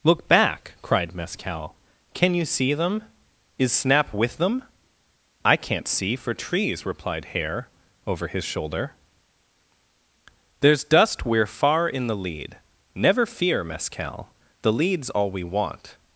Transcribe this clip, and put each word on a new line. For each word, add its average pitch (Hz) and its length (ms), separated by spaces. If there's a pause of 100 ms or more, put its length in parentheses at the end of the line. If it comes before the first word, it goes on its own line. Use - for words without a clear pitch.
"Look 165 240
back!" 165 540
cried 90 320
Mescal. 85 640 (380)
"Can 180 200
you 175 120
see 131 280
them? 180 300 (560)
Is 127 120
Snap 139 440
with 110 240
them?" 214 260 (800)
"I 120 140
can't - 300
see 101 280
for 127 180
trees," 175 520
replied 85 400
Hare, 85 440 (380)
over 90 200
his 92 180
shoulder. 87 500 (1700)
"There's 147 220
dust - 420
we're 113 220
far 160 420
in 127 180
the 110 80
lead 87 420 (420)
never 202 260
fear, 165 380
Mescal. 82 680 (300)
The 110 100
lead's 151 380
all 101 200
we 92 120
want." 90 540 (180)